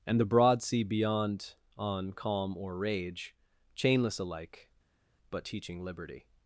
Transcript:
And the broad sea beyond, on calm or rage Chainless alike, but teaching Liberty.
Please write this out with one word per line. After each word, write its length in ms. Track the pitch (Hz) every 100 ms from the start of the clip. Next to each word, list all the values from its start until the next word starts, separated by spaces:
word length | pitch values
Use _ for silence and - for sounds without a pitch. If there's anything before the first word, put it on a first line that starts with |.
And 140 | - 117
the 60 |
broad 360 | 107 117 123 123
sea 220 | - 123
beyond, 720 | 101 107 107 107 104 101 - - _ -
on 360 | 104 98 95
calm 440 | 92 107 101 98 92
or 200 | 95 90
rage 580 | 104 101 90 87 - _ _ _ _
Chainless 440 | - 131 131 117 -
alike, 500 | 90 82 82 - - _ _ _ _ _ _
but 160 | 92
teaching 380 | - 107 - 87
Liberty. 440 | 90 87 78 67 _ _